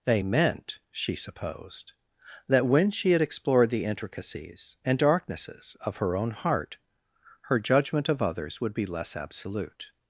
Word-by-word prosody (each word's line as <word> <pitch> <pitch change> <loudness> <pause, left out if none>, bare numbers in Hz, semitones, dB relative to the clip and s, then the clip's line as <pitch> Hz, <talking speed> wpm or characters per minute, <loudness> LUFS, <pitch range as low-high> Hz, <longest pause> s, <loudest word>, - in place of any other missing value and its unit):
They 115 -5 +3
meant, 95 +1 +1
she - - -2
supposed, - - -5 0.5
that 130 -1 +5
when 150 +11 +5
she 190 -2 +2
had 165 -2 +5
explored 135 -6 +4
the 115 -3 -1
intricacies 105 -1 -5
and 130 0 +2
darknesses 150 +5 +1
of - - -6
her 90 - 0
own 115 +4 -2
heart 110 - -2 0.6
her 125 - +1
judgment 140 +6 +2
of 150 -3 +1
others - - -3
would 115 -4 -3
be 110 -2 -2
less 85 -3 -1
absolute. 95 -3 -6
125 Hz, 150 wpm, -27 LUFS, 105-145 Hz, 0.6 s, that